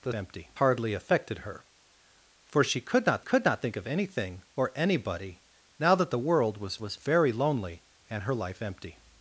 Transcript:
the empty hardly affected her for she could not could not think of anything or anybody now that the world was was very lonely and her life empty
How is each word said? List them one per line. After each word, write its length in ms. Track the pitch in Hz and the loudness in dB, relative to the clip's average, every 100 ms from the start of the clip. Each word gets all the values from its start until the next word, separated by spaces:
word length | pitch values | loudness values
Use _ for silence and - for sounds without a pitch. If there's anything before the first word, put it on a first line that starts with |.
the 120 | 131 | -4
empty 360 | 113 95 92 - | -4 -6 -12 -16
hardly 380 | - 135 120 113 | 2 2 4 0
affected 460 | 98 - 180 - 85 | -4 0 0 0 -10
her 260 | 104 - _ _ _ _ _ _ _ _ | -8 -14 _ _ _ _ _ _ _ _
for 180 | _ 147 | _ 2
she 180 | 139 135 | 2 0
could 260 | - 247 214 | 0 2 2
not 180 | 113 | 0
could 260 | - 262 | 0 2
not 180 | 208 110 | 2 0
think 140 | 123 104 | -2 -4
of 100 | 95 | -4
anything 580 | 160 196 - 92 92 - - | -4 -2 -4 -6 -8 -10 -4
or 160 | 127 | -2
anybody 680 | 135 180 165 101 85 95 85 _ _ _ _ | 0 0 0 -2 -6 -8 -14 _ _ _ _
now 160 | 160 185 | 4 4
that 140 | 175 | 4
the 80 | 123 | 0
world 400 | 139 165 113 101 | 2 2 2 0
was 200 | 98 - | -8 -8
was 180 | 107 - | -10 -6
very 360 | - 165 151 | 2 4 4
lonely 520 | 113 147 139 92 85 _ _ _ | 2 0 0 -4 -10 _ _ _
and 140 | 107 | -6
her 100 | 101 | -4
life 280 | 123 92 92 | -4 -4 -6
empty 360 | 107 90 87 - - - | -8 -8 -14 -16 -20 -20